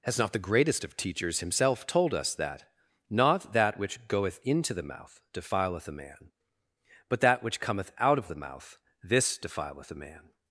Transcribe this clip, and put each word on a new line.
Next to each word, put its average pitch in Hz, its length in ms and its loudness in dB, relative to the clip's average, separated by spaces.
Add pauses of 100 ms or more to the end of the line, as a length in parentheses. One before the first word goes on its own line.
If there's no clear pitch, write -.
Has - 140 -2
not 107 160 0
the 110 60 -2
greatest 113 440 4
of - 140 -12
teachers 85 440 -2
himself 131 440 0
told 175 300 2
us 73 180 -2
that 71 320 -6 (420)
"Not 135 460 2
that 107 240 4
which - 300 -6
goeth 101 340 0
into 151 320 0
the 87 80 -4
mouth - 400 -14 (100)
defileth 92 560 -2
a 82 40 -10
man; 73 400 -16 (760)
but 120 140 -2
that 123 220 4
which 113 160 -4
cometh 101 400 -4
out 139 180 4
of 101 100 -6
the 85 80 -8
mouth, 67 440 -14 (240)
this 117 340 2
defileth 71 540 -10
a 82 40 -10
man"? 76 360 -16 (180)